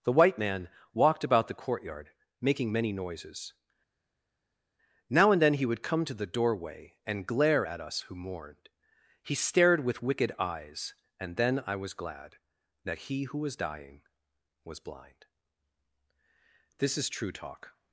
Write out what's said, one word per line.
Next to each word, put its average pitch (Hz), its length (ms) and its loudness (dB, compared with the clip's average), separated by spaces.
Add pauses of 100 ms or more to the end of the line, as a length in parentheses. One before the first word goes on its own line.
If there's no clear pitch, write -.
The 123 80 2
white 165 280 6
man 98 300 -2 (240)
walked 151 300 4
about 123 240 4
the - 140 -10
courtyard 82 500 -6 (320)
making 131 280 0
many 113 200 0
noises. 87 600 -8 (1600)
Now 175 200 8
and 180 120 6
then 151 120 6
he 135 120 0
would 117 160 -2
come 160 240 0
to 139 80 -6
the 104 120 -4
doorway 85 680 -2 (100)
and 101 220 -4
glare 135 400 2
at 82 160 -6
us - 220 -8
who - 120 -14
mourned. 90 540 -10 (560)
He 147 100 -6
stared 175 500 4
with 123 200 -2
wicked 131 340 0
eyes, 80 560 -6 (240)
and 87 180 -8
then 127 300 0
I 98 80 -4
was 98 200 -8
glad 76 420 -12 (480)
that - 260 -8
he 139 140 -4
who 135 140 -8
was 147 180 -4
dying 73 460 -8 (640)
was 80 140 -12
blind. 65 480 -16 (1500)
This - 180 0
is 143 140 -4
true 95 220 -6
talk. - 420 -14 (200)